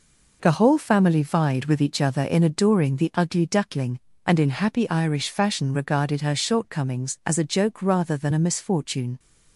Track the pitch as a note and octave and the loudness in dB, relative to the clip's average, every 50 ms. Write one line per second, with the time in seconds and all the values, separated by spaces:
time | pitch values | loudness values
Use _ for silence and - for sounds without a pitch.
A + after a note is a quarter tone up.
0 | _ _ _ _ _ _ _ _ - F3 D3+ - G#3+ B3+ D4+ D4+ - - A3 G3+ | _ _ _ _ _ _ _ _ 2 2 4 6 4 4 4 2 2 0 2 4
1 | F#3+ F3 E3 D#3 D3 D3 - E3+ D#3 C#3+ C3 C3 C3+ D3 D#3 D3 D#3 C#3+ - - | 4 4 4 2 0 0 0 0 2 2 0 -2 0 0 2 2 2 -2 0 -2
2 | D3 C#3 C3 D3 C#3 - E3+ E3+ E3+ D#3+ D3+ - G3+ G#3 A3 F#3+ D3+ C3+ C#3 C3 | -2 0 0 -2 -2 0 2 2 2 2 2 2 2 2 2 2 2 0 0 -2
3 | E3 D#3+ - F3 F3 E3 - F3 E3+ D#3+ - G3+ G3+ _ - C#3+ C3 B2 B2 - | -2 -2 0 -2 -2 0 0 -2 -2 0 0 -2 -2 _ -4 -4 -4 -4 -6 -8
4 | _ - - _ _ - F3+ D#3+ D3+ C#3+ C3 - F#3+ A3 - B3 A3 - E3+ D#3+ | _ -20 -20 _ _ 0 2 2 2 0 0 0 -4 -2 -2 -2 -2 0 0 -2
5 | E3 D#3+ D3+ C#3+ - - - - G3+ G#3 - - C#3+ C3+ C3+ C#3+ C#3 - D3+ C#3+ | 0 0 -2 -2 -4 -6 -2 -2 -2 -2 0 -2 -4 -2 -2 -4 -2 -2 -2 -2
6 | C#3+ C#3+ D3 C#3+ D3 D3 D3 C#3 - - A3+ A#3 - _ - D#3 C3+ C3 B2+ B2 | 0 -2 -2 -2 -2 -2 -2 -2 -2 -2 -2 -2 -2 _ -6 -4 -4 -2 -4 -4
7 | B2+ C3+ - _ _ - D3 F3+ D#3+ D3 - F#3 G3+ A3 - - F#3+ F#3+ F#3 F3+ | -6 -6 -8 _ _ -2 -2 -2 -2 -2 0 0 0 0 -2 -2 -2 0 0 0
8 | E3+ - D#3 C#3 D3 D3 D#3 D#3 E3 F3 - - - - G3 D3+ - - - C#3 | 0 -2 -2 -2 0 0 2 2 2 0 0 -4 -4 -2 -2 -2 -2 -4 -6 -6
9 | B2 B2 B2+ - _ _ _ _ _ _ _ | -6 -6 -8 -10 _ _ _ _ _ _ _